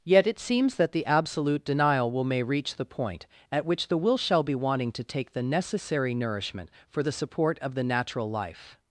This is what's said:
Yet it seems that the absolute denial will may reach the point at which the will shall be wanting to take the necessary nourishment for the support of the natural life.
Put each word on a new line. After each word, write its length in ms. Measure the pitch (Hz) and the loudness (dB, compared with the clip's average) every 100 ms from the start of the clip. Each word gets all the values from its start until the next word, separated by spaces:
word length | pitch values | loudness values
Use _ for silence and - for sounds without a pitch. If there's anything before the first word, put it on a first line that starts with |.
Yet 220 | - 190 | 6 6
it 140 | 196 - | 6 -4
seems 360 | - 247 262 | 0 2 2
that 180 | - 165 | 2 2
the 120 | 165 | 2
absolute 580 | 151 151 160 - 143 147 | 2 2 2 -2 0 0
denial 460 | - 143 147 135 120 | 0 2 4 4 2
will 140 | 127 | 0
may 180 | 131 127 | 0 0
reach 340 | 120 143 135 | 0 -2 -4
the 100 | - | -8
point 420 | 131 - 117 85 - - _ | -8 -4 -6 -6 -14 -20 _
at 140 | 143 | -4
which 220 | 160 175 - | 0 -2 0
the 100 | 170 | 2
will 200 | 196 254 | 2 2
shall 240 | - 175 | 2 2
be 140 | 147 | 2
wanting 360 | 135 135 131 120 | 0 0 0 -2
to 100 | - | -4
take 300 | 120 139 127 | -6 -6 -4
the 100 | 131 | -4
necessary 720 | 123 160 - 208 - 151 127 | -2 -2 -2 -6 -2 -2 0
nourishment 560 | 120 117 104 98 101 85 - _ | -2 -2 -4 -6 -10 -12 -20 _
for 140 | - | -2
the 80 | 147 | -2
support 480 | - 147 - 156 165 | -2 -6 0 0 0
of 160 | 139 | -6
the 80 | 131 | -2
natural 460 | 123 123 120 127 107 | 0 0 -2 -4 -4
life. 500 | 110 90 - - - _ | -4 -6 -10 -20 -20 _